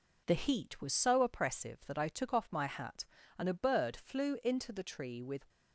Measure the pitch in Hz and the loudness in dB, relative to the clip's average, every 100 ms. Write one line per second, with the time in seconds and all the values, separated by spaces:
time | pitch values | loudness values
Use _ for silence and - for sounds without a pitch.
0 | _ _ - 175 - 247 - - 139 - | _ _ 0 2 4 0 -2 -8 -4 0
1 | 254 254 247 - 139 - - - - 143 | 4 6 4 2 -2 -2 -8 -10 -6 -2
2 | 156 - 254 240 - 156 139 - 120 - | -2 -2 0 0 0 -2 -2 -4 -8 -10
3 | - - - - 175 180 262 254 123 - | -14 -14 -18 -4 -2 2 4 4 2 -4
4 | - 262 285 277 240 254 - 196 190 - | -6 -2 0 0 0 0 -2 -6 -6 -6
5 | 131 120 123 139 - _ _ | -6 -6 -4 -6 -6 _ _